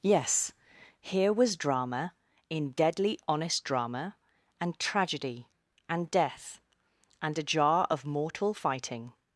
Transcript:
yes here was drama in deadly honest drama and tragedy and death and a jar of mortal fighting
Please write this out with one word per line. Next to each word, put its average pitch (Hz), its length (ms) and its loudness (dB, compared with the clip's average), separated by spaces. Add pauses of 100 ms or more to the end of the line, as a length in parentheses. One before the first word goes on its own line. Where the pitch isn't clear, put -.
yes 190 500 2 (480)
here 185 320 2
was 220 240 4
drama 131 580 -2 (360)
in 151 280 -2
deadly 180 500 2
honest 156 380 -2
drama 127 500 -2 (460)
and 175 180 -4
tragedy 139 720 -2 (400)
and 170 220 -2
death - 500 0 (600)
and 156 160 -4
a 156 60 -2
jar 156 480 4
of 135 140 0
mortal 160 500 -2
fighting 123 600 -4 (220)